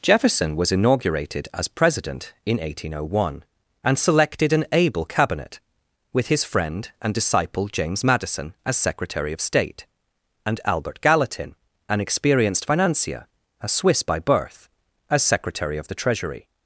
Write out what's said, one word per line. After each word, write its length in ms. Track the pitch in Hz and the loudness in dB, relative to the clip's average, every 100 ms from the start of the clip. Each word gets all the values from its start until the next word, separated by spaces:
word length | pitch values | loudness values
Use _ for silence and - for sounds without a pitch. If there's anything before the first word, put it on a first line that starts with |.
Jefferson 540 | - 214 247 - 78 | 4 4 4 2 -2
was 160 | 76 87 | 0 2
inaugurated 760 | 95 110 135 92 78 76 73 - | 4 4 4 2 -2 -4 -8 -8
as 140 | - - | -8 -8
president 680 | - 165 - - 65 - _ | 2 2 2 -6 -8 -12 _
in 140 | - 113 | -2 -2
eighteen 340 | 78 76 80 | -2 -8 -8
oh 100 | 76 | -6
one, 400 | 78 104 90 67 _ _ _ _ | -2 0 0 -4 _ _ _ _
and 160 | - 135 | -2 2
selected 520 | - 156 151 - 151 | 4 4 4 2 2
an 140 | 156 - | 2 2
able 340 | 165 175 85 | 2 2 0
Cabinet, 540 | 80 - 139 76 - - _ _ _ _ _ | -2 0 0 0 -8 -18 _ _ _ _ _
with 160 | 127 - | -2 0
his 160 | 151 | -2
friend 460 | - 101 78 85 - _ | 0 -2 -2 -4 -10 _
and 120 | 110 | -4
disciple 540 | 110 - 98 85 - 101 | -2 2 0 0 -4 -4
James 360 | - 80 98 | -2 -4 0
Madison 520 | 127 123 - - 73 - | 0 0 -2 -8 -10 -8
as 140 | - 127 | -6 -2
Secretary 560 | 92 - 90 80 73 | -2 -4 -6 -4 -4
of 80 | 80 | -6
State, 460 | - 139 - - - _ _ _ _ _ 107 | -2 0 -2 -8 -20 _ _ _ _ _ -4
and 140 | 110 | -2
Albert 360 | - 85 - - | 0 -2 -4 0
Gallatin, 540 | 147 160 127 - 73 - _ _ - | 2 4 2 -4 -12 -12 _ _ -4
an 120 | 104 | -2
experienced 680 | 101 - 143 135 107 92 | -2 0 4 4 4 0
financier, 600 | - 156 185 151 - 62 - _ _ _ | -2 0 2 0 -4 -8 -14 _ _ _
a 60 | 104 | -6
Swiss 340 | - 185 - | 2 2 2
by 160 | - 80 | 0 -2
birth, 500 | 107 120 - - _ _ _ _ _ | 2 2 0 -14 _ _ _ _ _
as 140 | 147 | 0
Secretary 560 | - 107 110 - 76 76 | 2 0 -2 -4 -4 -4
of 80 | - | -6
the 80 | |
Treasury. 520 | - 127 113 82 60 _ _ | -2 0 0 -4 -8 _ _